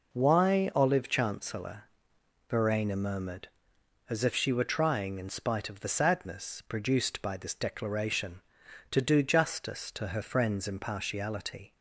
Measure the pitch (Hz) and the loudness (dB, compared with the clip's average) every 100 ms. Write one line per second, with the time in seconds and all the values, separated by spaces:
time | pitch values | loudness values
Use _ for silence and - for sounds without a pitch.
0 | _ 123 135 170 190 196 190 139 135 135 | _ 2 6 6 6 4 2 4 6 4
1 | - - 110 104 - 101 90 101 - _ | 2 0 0 -2 -8 -8 -8 -12 -16 _
2 | _ _ _ _ _ 117 110 110 107 98 | _ _ _ _ _ 2 4 4 2 0
3 | 101 98 92 87 - _ _ _ _ _ | 0 -2 -4 -8 -14 _ _ _ _ _
4 | - 110 120 - 143 123 123 - 160 123 | -8 0 0 0 0 0 0 2 2 2
5 | 98 95 95 - - 110 - 101 - - | -2 -6 -8 -4 -2 -2 -4 -8 -6 2
6 | 156 180 92 85 - - - 113 107 131 | 2 2 -4 -10 -12 -14 -6 -4 0 0
7 | - - 101 95 87 - 110 - 107 104 | 0 -4 -6 -6 -8 -4 -4 -4 -4 -2
8 | 107 - 95 90 _ _ - - - 135 | -2 -2 -6 -12 _ _ -20 -20 -2 0
9 | 127 151 139 165 160 - - - - - | 4 4 6 2 2 -4 -10 -10 -12 -6
10 | 101 104 - 131 117 101 101 98 - 101 | -4 -4 -2 0 2 0 -4 -6 -6 -4
11 | - 101 104 104 - 98 95 _ | -4 -4 -6 -6 -8 -10 -18 _